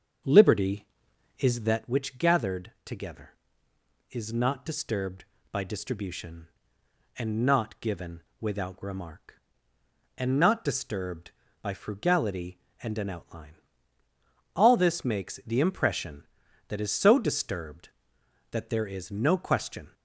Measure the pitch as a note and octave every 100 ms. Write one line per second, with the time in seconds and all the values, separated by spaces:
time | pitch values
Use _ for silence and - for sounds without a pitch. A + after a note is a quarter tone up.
0 | _ _ C#3 D#3+ F3 G#2 F#2+ G#2 _ _
1 | _ _ _ - C3 A#2+ G#2+ A2+ - C3
2 | - - E3+ E3+ G#2+ F#2 F2+ _ - G#2+
3 | F#2 D#2 C#2+ _ _ _ _ _ _ _
4 | _ A#2+ G#2+ A#2 B2 C3+ D#3+ - - G#2
5 | F#2+ F#2 - _ _ G2+ F#2+ G#2 - G#2
6 | G2 - E2+ E2 D#2+ _ _ _ _ _
7 | _ - A2 A2 B2+ C#3 G#2+ - A2+ F#2
8 | F2+ E2+ _ _ G#2+ G2+ F#2+ F#2 G2 F#2+
9 | E2+ D2+ - _ _ _ _ _ _ _
10 | _ - B2+ C3+ F3 A3 - C3 - G2+
11 | F#2 E2+ - _ _ _ G#2 F#2+ - G#2
12 | E3+ F3 A2 F#2 F2 - _ _ A#2+ G#2+
13 | G2+ F2 - E2+ D#2 D#2+ _ _ _ _
14 | _ _ _ _ _ - A3 A#3 F3 -
15 | B2 G#2 F#2 - A2+ A#2 F3 F#3 A#2 -
16 | - C#2+ - _ _ _ _ G2+ G#2 -
17 | G3+ C4 F3+ - - F2+ D#2 D2+ - _
18 | _ _ _ _ _ A2+ - A2+ G#2 F#2+
19 | F2 G2 C3 F#3 - A#2+ - - D2 _